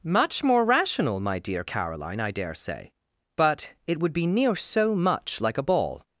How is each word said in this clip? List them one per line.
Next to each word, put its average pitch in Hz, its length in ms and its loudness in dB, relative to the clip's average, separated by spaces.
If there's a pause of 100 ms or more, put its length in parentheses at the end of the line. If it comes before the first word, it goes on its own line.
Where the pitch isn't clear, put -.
"Much 202 400 0
more 240 220 6
rational, 220 540 2
my 98 180 -2
dear 90 260 -4
Caroline, 85 560 -4
I 107 120 -2
dare 92 240 -6
say; - 360 -6 (460)
but 156 360 2 (120)
it 165 140 -2
would 165 140 0
be 170 120 0
near 214 300 2
so 220 400 0
much 180 440 0
like 110 200 0
a - 40 -4
ball." 104 400 -2 (160)